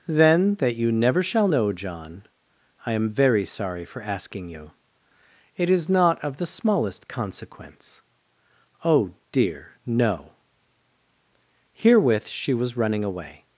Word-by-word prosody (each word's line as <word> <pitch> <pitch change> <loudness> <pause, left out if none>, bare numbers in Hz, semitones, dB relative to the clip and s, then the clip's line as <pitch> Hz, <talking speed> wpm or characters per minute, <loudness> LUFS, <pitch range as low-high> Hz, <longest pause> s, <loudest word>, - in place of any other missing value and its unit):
'Then 160 +5 +5
that 125 -10 0
you 115 0 0
never 120 +9 +3
shall 205 +3 +1
know, 120 - +2
John. 90 -1 -10 0.6
I 115 - -2
am 110 0 0
very 110 -3 +3
sorry 90 -4 -6
for - - -12
asking 100 -2 -7
you. 80 -2 -14 0.9
It 175 0 0
is 180 -2 +2
not 175 -4 +3
of 145 -2 -5
the 175 - -3
smallest 175 - -2
consequence. - - -10 0.8
Oh, - - +3 0.2
dear, - - -2
no.' 110 -11 -1 1.4
Herewith 210 - +4
she 135 - -3
was 125 0 -3
running 110 -3 0
away. 80 -7 -8
115 Hz, 130 wpm, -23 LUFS, 100-160 Hz, 1.4 s, Then